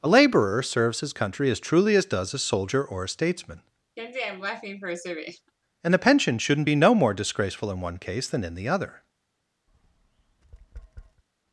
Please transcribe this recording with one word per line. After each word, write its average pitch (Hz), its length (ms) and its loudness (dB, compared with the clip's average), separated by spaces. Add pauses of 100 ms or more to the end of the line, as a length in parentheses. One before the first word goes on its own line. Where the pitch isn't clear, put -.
A 143 60 0
laborer 160 560 4
serves 117 380 0
his 143 100 -6
country 117 400 -2
as 107 80 -2
truly 202 360 2
as 190 100 4
does 92 280 -4
a 139 60 -6
soldier 107 440 0
or 92 200 -6
a 95 60 -6
statesman, 160 540 -6 (2250)
and 170 100 4
a 180 40 6
pension 240 400 4
shouldn't 147 300 0
be 151 100 2
no 165 180 6
more 127 220 4
disgraceful 101 560 -4
in 92 100 -6
one 87 160 -6
case 98 320 -8
than 131 140 -4
in 85 100 -8
the 92 160 -6
other. - 340 -4 (2500)